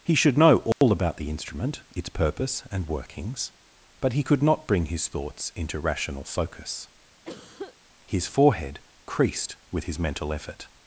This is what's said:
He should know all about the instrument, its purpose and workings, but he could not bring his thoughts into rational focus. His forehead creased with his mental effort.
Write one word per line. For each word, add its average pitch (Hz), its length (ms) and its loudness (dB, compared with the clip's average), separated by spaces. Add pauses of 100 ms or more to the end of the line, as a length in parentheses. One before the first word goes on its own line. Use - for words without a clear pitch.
He 165 120 4
should 131 220 4
know 151 200 8
all 113 340 4
about 87 260 0
the 71 120 -4
instrument, 78 540 -6 (120)
its - 140 -6
purpose 82 640 -2
and 92 160 -4
workings, 78 640 -6 (480)
but 127 140 0
he 139 100 0
could 135 180 4
not - 260 2
bring 87 200 2
his 80 200 -4
thoughts - 480 -8
into 80 240 -6
rational 73 440 -4
focus. - 640 -6 (1160)
His 92 220 -4
forehead 87 540 2 (240)
creased - 520 -2 (140)
with 85 140 -4
his 80 160 -6
mental 78 340 -2
effort. - 340 -10 (200)